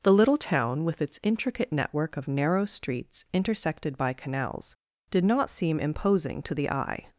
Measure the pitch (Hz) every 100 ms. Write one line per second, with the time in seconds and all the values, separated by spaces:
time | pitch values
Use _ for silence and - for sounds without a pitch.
0 | 202 196 226 294 - 151 117 135 165 160
1 | 147 - 208 220 254 - - 147 - 147
2 | 156 - 147 139 147 185 208 - - 123
3 | - - - 185 190 214 165 156 156 135
4 | 131 131 135 135 127 - - - _ _
5 | _ 185 190 254 - - 165 156 147 151
6 | 196 196 156 - - 151 143 135 - -
7 | -